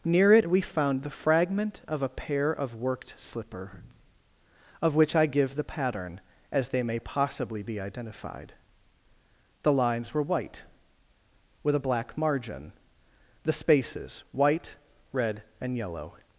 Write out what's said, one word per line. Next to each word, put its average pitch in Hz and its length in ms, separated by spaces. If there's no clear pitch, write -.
Near 180 300
it 214 160
we 185 120
found 139 420
the 147 80
fragment 180 760
of 151 140
a 131 80
pair 143 420
of 131 220
worked 123 440
slipper, - 680
of 151 140
which 156 180
I 160 120
give 135 300
the 147 80
pattern, 98 580
as 131 180
they 127 120
may 117 180
possibly 117 640
be 107 180
identified. 101 760
The 147 100
lines 120 400
were 147 80
white, 143 420
with 147 120
a 143 40
black 123 380
margin; 117 540
the 151 80
spaces 120 800
white, 147 440
red, 110 320
and 127 160
yellow. 85 380